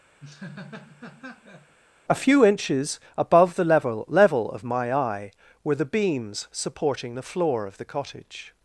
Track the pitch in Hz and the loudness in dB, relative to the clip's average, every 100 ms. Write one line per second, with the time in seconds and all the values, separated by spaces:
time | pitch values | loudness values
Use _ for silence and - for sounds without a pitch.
0 | _ _ 143 - 180 170 151 220 - - | _ _ -20 -20 -18 -16 -16 -18 -20 -20
1 | 214 - 262 - - 175 _ _ _ _ | -20 -18 -20 -20 -20 -20 _ _ _ _
2 | - - - 285 208 202 - 139 147 - | -2 0 4 6 6 4 -2 -2 -4 -10
3 | - - 151 170 185 175 170 156 131 110 | -10 -6 4 6 6 2 2 2 2 -6
4 | - 160 202 139 107 104 120 123 120 135 | -2 4 6 4 -2 -6 -4 -4 0 -2
5 | 123 101 101 _ _ _ 156 143 151 220 | -2 -4 -10 _ _ _ -4 -2 0 0
6 | 202 139 110 101 - - - - 151 123 | 0 -2 -6 -12 -12 -10 -10 -4 -4 -4
7 | 127 120 - 185 165 120 101 - 156 143 | -8 -12 -10 -2 -2 -2 -6 -12 -10 -8
8 | 139 - - - - _ | -10 -16 -18 -20 -20 _